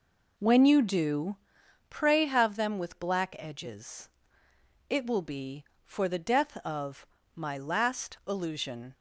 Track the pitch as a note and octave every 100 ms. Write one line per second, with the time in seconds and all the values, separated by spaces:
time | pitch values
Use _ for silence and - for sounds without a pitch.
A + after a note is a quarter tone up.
0 | _ _ _ _ G#3 B3 C#4 D4 G#3+ G3
1 | D3+ D3 E3+ G3+ _ _ _ _ _ -
2 | D4+ D4+ D4+ C4 A3+ G#3 G#3+ G#3 F3 -
3 | F3 F#3 F#3+ - D#3+ C#3+ B2+ G#2 A#2+ -
4 | - _ _ _ _ _ _ _ _ C#4+
5 | A#3+ A3+ D#3+ C#3 C3+ C#3 - _ _ -
6 | F#3+ F3 E3 B3+ D4 - E3 D3+ C#3+ C#3
7 | - _ _ - D3+ C#3 C#3 F#3 A#3+ B3+
8 | - - - G3+ E3+ D#3 C#3+ A#2+ B2 -